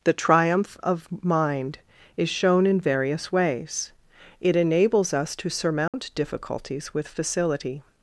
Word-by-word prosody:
The 165 Hz, -, +4 dB
triumph 165 Hz, +5 st, +3 dB
of 175 Hz, -3 st, -2 dB, 0.2 s
mind 150 Hz, -5 st, 0 dB, 0.4 s
is 165 Hz, -, 0 dB
shown 185 Hz, +2 st, +4 dB
in 195 Hz, -1 st, +3 dB
various 140 Hz, 0 st, -1 dB
ways. 160 Hz, -7 st, -1 dB, 0.5 s
It 180 Hz, -1 st, +3 dB
enables 175 Hz, +3 st, +3 dB
us 140 Hz, +2 st, -2 dB
to 180 Hz, -, -5 dB
surmount 165 Hz, +7 st, -2 dB
difficulties 150 Hz, -1 st, -6 dB
with 150 Hz, 0 st, -4 dB
facility. 150 Hz, -5 st, -3 dB
165 Hz, 125 wpm, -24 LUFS, 150-180 Hz, 0.5 s, The